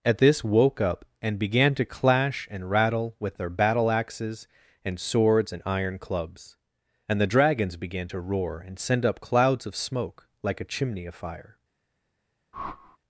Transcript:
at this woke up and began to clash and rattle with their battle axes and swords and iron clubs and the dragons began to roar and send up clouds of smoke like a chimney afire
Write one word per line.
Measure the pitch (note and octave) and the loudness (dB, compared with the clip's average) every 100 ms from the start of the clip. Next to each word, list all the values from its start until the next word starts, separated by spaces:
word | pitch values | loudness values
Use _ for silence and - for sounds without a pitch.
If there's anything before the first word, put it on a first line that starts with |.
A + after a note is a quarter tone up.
at | A#2+ A2+ | 0 6
this | C3+ D3+ | 6 4
woke | A2 G#2+ C3+ - | 2 4 4 2
up | G2 F2 - _ | -2 -2 -10 _
and | A2 G#2 | -6 -2
began | G#2+ A#2 C#3+ | 0 2 2
to | C3+ | 2
clash | B2 - C3 B2+ C3+ - - | -4 2 2 4 0 -6 -10
and | G2+ F#2 | -10 0
rattle | G#2 A2+ A2+ A2+ - | 2 2 0 -4 -6
with | G2 - | -6 -4
their | F2 | -6
battle | F2 G#2+ A#2 A2+ | 2 2 4 2
axes | A2+ A2+ - A2 A2 - _ _ _ | 0 -2 -8 -8 -8 -16 _ _ _
and | F#2+ F#2 | -8 -6
swords | - A#2+ A2 A2 G#2+ | -2 4 4 4 0
and | E2+ - | -6 -4
iron | F#2+ F#2+ F#2+ | -2 -2 -6
clubs | - F2+ E2 F2 - _ _ _ _ _ - | -6 -6 -6 -12 -20 _ _ _ _ _ -4
and | G#2 | 0
the | G2+ | 4
dragons | A#2+ D3+ C3 F#2+ E2+ | 4 4 2 -2 -4
began | F2+ F#2 F#2 | -8 -8 -8
to | F#2+ | -8
roar | F2+ G2 F2 E2 | -4 -4 -4 -6
and | F#2 F#2+ | -12 -12
send | - B2+ | -2 0
up | A#2 - | 0 -2
clouds | - A#2+ C3 C3 | 0 2 2 0
of | G#2 | -6
smoke | - - B2+ F#2 - _ _ | -10 -8 -6 -6 -10 _ _
like | G#2 G2 | -6 -4
a | |
chimney | G2+ - C3 G2 | -8 -4 -4 -4
afire | E2+ - E2+ E2 - _ _ _ _ _ _ _ _ _ _ - - - - _ | -10 -10 -12 -12 -18 _ _ _ _ _ _ _ _ _ _ -12 -12 -12 -20 _